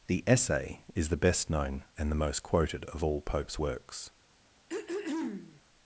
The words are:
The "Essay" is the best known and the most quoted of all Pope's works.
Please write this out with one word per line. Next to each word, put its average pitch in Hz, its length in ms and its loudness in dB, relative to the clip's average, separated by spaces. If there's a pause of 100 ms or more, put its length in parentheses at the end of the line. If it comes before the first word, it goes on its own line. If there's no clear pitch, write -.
The 92 200 2
"Essay" 85 560 2 (120)
is 78 140 2
the 82 80 2
best 87 320 4
known 69 340 0 (140)
and 76 140 0
the 76 40 2
most 76 280 0
quoted 76 420 2
of 76 180 -6
all 76 180 0
Pope's - 400 -4
works. - 540 -6 (1700)